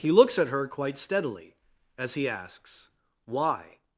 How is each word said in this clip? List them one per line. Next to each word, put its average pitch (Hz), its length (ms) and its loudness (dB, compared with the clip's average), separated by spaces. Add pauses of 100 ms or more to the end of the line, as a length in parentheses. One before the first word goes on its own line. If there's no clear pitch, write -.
He 151 100 0
looks 226 280 8
at 156 80 2
her 135 200 -2
quite 139 300 -6
steadily, 120 600 -4 (380)
as 131 200 -2
he 139 120 -2
asks: - 640 -10 (360)
"Why?" 113 540 -4 (180)